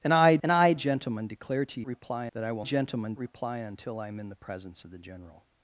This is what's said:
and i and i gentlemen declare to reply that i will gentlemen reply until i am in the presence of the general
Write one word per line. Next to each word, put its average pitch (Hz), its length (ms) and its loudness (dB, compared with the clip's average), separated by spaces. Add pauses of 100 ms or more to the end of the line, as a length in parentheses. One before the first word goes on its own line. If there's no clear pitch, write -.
and 151 100 4
i 160 280 8
and 165 100 2
i 175 220 6
gentlemen 131 540 -2
declare 131 380 -4
to 127 220 -12
reply 120 460 -8
that 113 120 -8
i 113 80 -4
will 107 140 -6
gentlemen 120 580 -2
reply 120 400 -8
until 110 400 -10
i 107 100 -10
am 104 100 -10
in 104 100 -12
the 98 60 -14
presence 95 500 -14
of 87 60 -20
the 90 80 -18
general 87 460 -18 (180)